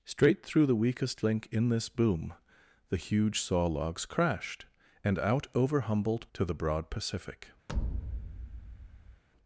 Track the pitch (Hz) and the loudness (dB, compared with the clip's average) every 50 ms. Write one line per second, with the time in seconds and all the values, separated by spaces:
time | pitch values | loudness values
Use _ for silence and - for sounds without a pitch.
0 | _ - - - 143 147 202 - - - - 160 151 135 123 107 110 123 123 - | _ -14 0 4 4 4 4 2 -4 0 4 4 6 6 4 4 4 2 2 0
1 | 139 123 - - - 110 110 110 - - - 110 117 123 117 113 - - _ - | -4 -4 -2 -2 0 0 0 0 -2 -2 0 0 2 2 2 0 -2 -4 _ 2
2 | 117 113 92 80 85 85 85 - _ _ _ _ _ _ _ _ _ _ 101 92 | 2 4 4 0 -2 -8 -10 -14 _ _ _ _ _ _ _ _ _ _ -6 -4
3 | - - 107 107 107 107 104 - - - 95 87 87 85 78 71 76 80 85 - | -2 0 2 2 2 2 0 -2 -2 0 2 2 2 2 0 0 -2 -4 -4 -6
4 | - - - - 170 160 110 82 - - - _ - _ _ _ _ _ _ _ | -10 -4 0 0 2 2 0 -4 -6 -10 -12 _ -16 _ _ _ _ _ _ _
5 | - 104 98 78 67 98 117 143 - - _ 123 127 139 151 143 113 113 110 104 | 0 0 0 2 2 2 0 0 -2 -2 _ 0 2 2 2 -2 0 0 0 0
6 | 101 113 113 117 - _ - - 98 87 85 - 82 78 76 80 80 _ - - | 0 0 -2 -2 -6 _ -4 -4 -2 -2 -2 -2 0 0 0 0 -2 _ -8 -6
7 | - - - 92 - - - _ - - - _ _ - - - - - - - | -6 -6 -6 -6 -8 -10 -16 _ -20 -20 -20 _ _ -4 -2 -2 -2 -2 -4 -4
8 | - - - - - - - - - - - - - - - - - - - - | -6 -6 -8 -8 -10 -10 -12 -12 -12 -12 -14 -14 -14 -16 -18 -18 -18 -20 -20 -20
9 | - - - _ _ _ _ _ _ | -20 -20 -20 _ _ _ _ _ _